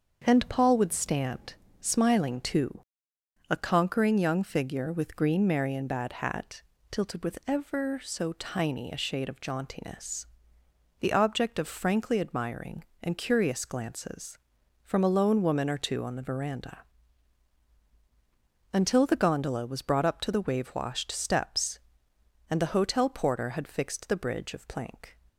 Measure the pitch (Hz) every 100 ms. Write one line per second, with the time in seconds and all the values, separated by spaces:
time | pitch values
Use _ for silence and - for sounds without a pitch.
0 | _ _ - 247 - - 254 240 185 -
1 | - 147 131 120 - - _ _ - -
2 | 226 233 139 123 - 160 135 - _ _
3 | _ _ _ _ _ - - 175 180 233
4 | 220 214 170 175 190 160 135 139 135 170
5 | 151 - 151 170 202 151 135 135 135 131
6 | 123 - 127 - - - _ _ _ -
7 | 196 180 170 - - 285 285 277 269 269
8 | - - 165 - - 190 156 131 120 143
9 | - 139 131 131 - 131 135 - - -
10 | - - - - _ - _ _ _ _
11 | - 190 214 214 226 - 156 - 185 208
12 | - 226 160 127 117 117 - - - _
13 | 170 170 - 240 170 120 - 127 113 -
14 | - - - - _ _ _ _ _ 196
15 | 190 190 202 220 170 147 143 143 - 123
16 | 120 123 131 131 143 131 - - _ _
17 | _ _ _ _ _ _ _ _ _ _
18 | _ _ _ _ _ _ _ 190 185 254
19 | 277 330 180 151 143 120 120 135 - 139
20 | 135 - - 208 185 127 131 - 131 -
21 | - - - 165 - - - - _ _
22 | _ _ _ _ _ 160 156 196 190 -
23 | 262 - 151 123 120 139 143 - 139 -
24 | - - 127 - - - - - 123 -
25 | - _ _